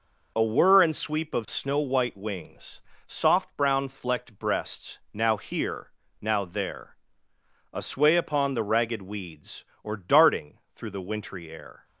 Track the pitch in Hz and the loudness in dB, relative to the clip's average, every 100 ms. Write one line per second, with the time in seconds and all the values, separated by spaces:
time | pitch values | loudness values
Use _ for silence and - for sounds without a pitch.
0 | _ _ _ - 110 117 185 196 170 151 | _ _ _ 0 2 4 6 6 6 0
1 | - 156 160 127 110 - 135 143 143 131 | -4 -4 -2 -4 -4 -6 -2 -2 0 0
2 | 123 98 104 95 78 78 - - - - | 0 -4 -6 -6 -8 -18 -18 -20 -20 -20
3 | _ - 156 180 - - 143 135 139 - | _ 0 2 2 0 -2 2 2 -2 -6
4 | 123 123 - 104 107 95 - - - - | -2 -2 -4 -6 0 0 -2 -12 -14 -18
5 | _ 104 113 110 - 175 107 71 - _ | _ -2 0 0 -2 -4 -4 -4 -10 _
6 | _ _ 107 107 92 98 92 71 - _ | _ _ -2 -2 -2 -4 -4 -6 -14 _
7 | _ _ _ _ _ _ _ 104 - - | _ _ _ _ _ _ _ -8 -6 2
8 | 147 170 - 147 139 123 104 113 117 113 | 4 4 0 -2 0 -2 0 0 0 -4
9 | 95 104 90 76 - - _ _ 107 107 | -6 -8 -10 -14 -16 -16 _ _ -8 -8
10 | 90 147 160 95 76 - _ - 110 95 | 4 6 6 4 -8 -20 _ -10 -6 -6
11 | 92 107 101 95 85 80 71 - _ _ | -4 -6 -6 -12 -12 -12 -14 -18 _ _